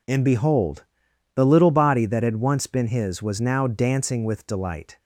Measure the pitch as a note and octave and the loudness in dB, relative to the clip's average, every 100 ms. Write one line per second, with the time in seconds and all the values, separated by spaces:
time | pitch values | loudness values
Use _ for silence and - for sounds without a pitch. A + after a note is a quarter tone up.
0 | - C3+ C3 A#2+ D3+ C#3+ E2+ C#2+ _ _ | -2 0 2 2 2 0 0 -6 _ _
1 | _ _ _ - C3+ D#3+ F3 D3+ D3 B2+ | _ _ _ 0 4 6 6 4 2 2
2 | A2 A#2 A#2 A2 B2+ C#3 - B2+ A#2 A#2+ | 0 0 0 0 -2 -2 -2 -4 -2 -2
3 | G2+ F2 G#2+ G2+ A#2+ C3 C3 G#2+ B2 C3+ | -4 -4 -6 -4 -2 0 -2 0 0 0
4 | - B2 A2 G#2 - G2 F#2 D#2 - - | -2 -4 -4 -6 -6 -6 -4 -8 -12 -20